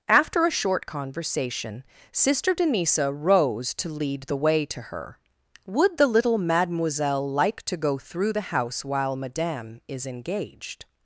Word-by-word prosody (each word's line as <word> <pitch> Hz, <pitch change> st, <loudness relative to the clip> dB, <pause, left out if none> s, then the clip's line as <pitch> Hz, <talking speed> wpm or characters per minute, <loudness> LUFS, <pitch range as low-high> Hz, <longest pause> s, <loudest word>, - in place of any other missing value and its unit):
After 335 Hz, -2 st, +6 dB
a 340 Hz, -, +2 dB
short 190 Hz, -10 st, 0 dB
conversation, 135 Hz, -5 st, -5 dB, 0.3 s
Sister 285 Hz, +7 st, +3 dB
Denisa 185 Hz, -, +2 dB
rose 145 Hz, -, +2 dB
to 175 Hz, -, -3 dB
lead 145 Hz, -3 st, -4 dB
the 145 Hz, +1 st, -3 dB
way 155 Hz, +2 st, +2 dB
to -, -, -8 dB
her. -, -, -11 dB, 0.5 s
"Would 330 Hz, -, +2 dB
the 285 Hz, 0 st, +7 dB
little 230 Hz, -1 st, +3 dB
mademoiselle 165 Hz, -6 st, 0 dB
like 145 Hz, +11 st, +1 dB
to 180 Hz, -, -3 dB
go 150 Hz, -4 st, 0 dB
through 190 Hz, +10 st, -3 dB
the 210 Hz, -2 st, -4 dB
house 120 Hz, -1 st, -1 dB
while 135 Hz, -1 st, -2 dB
madame 130 Hz, -4 st, -5 dB
is 135 Hz, -2 st, -7 dB
engaged?" 135 Hz, +11 st, -7 dB
155 Hz, 145 wpm, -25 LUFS, 135-195 Hz, 0.5 s, the